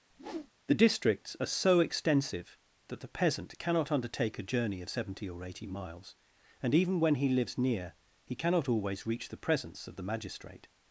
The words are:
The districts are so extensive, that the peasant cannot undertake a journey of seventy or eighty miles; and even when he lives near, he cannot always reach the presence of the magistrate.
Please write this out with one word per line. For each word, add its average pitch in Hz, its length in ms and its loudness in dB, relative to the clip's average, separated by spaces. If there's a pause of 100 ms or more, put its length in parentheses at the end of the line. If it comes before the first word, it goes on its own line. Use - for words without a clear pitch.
(640)
The - 80 4
districts - 640 4
are - 60 0
so 180 340 4
extensive, - 760 0 (320)
that 120 120 -10
the 117 80 -12
peasant - 500 -2
cannot 170 340 0
undertake 120 460 0
a 110 40 -6
journey 104 380 0
of 87 100 -8
seventy 101 400 -4
or 87 160 -8
eighty 92 220 -10
miles; 95 480 -8 (480)
and 123 100 2
even 180 280 4
when 156 160 4
he 135 120 2
lives 123 300 2
near, 113 380 0 (280)
he 123 120 -8
cannot 170 320 0
always 101 380 0
reach - 220 -4
the - 80 -10
presence - 520 -4
of - 80 -14
the 92 80 -8
magistrate. - 640 -8 (220)